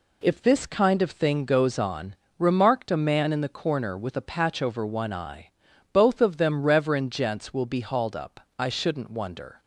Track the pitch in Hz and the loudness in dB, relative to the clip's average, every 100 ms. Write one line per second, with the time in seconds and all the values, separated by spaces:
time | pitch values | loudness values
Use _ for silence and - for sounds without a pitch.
0 | _ _ - - 240 277 - - 196 190 | _ _ -2 2 2 2 0 0 2 4
1 | 180 - 151 147 131 131 131 123 101 80 | 0 0 0 0 2 2 2 0 -4 -4
2 | 92 - _ _ 175 185 202 254 - 165 | -12 -14 _ _ 0 4 4 2 -2 0
3 | 151 151 151 151 143 - 165 143 110 92 | 2 2 0 -2 -4 -4 -2 -2 -2 -4
4 | 120 131 - - 165 - 127 117 107 113 | -6 -8 -8 -2 -2 -2 -4 -4 -4 -4
5 | 113 90 82 73 82 _ _ _ _ 190 | -4 -6 -10 -14 -20 _ _ _ _ 4
6 | 233 - 226 156 160 151 143 156 151 143 | 4 4 0 2 0 2 4 4 4 -2
7 | 131 131 120 107 - 135 123 127 110 131 | -2 -2 -2 -2 -6 -6 -4 -4 -4 -4
8 | 113 85 69 - _ - 131 - 180 147 | -4 -6 -12 -16 _ -6 -6 -2 -4 -4
9 | 113 113 95 82 67 - | -8 -8 -8 -10 -16 -18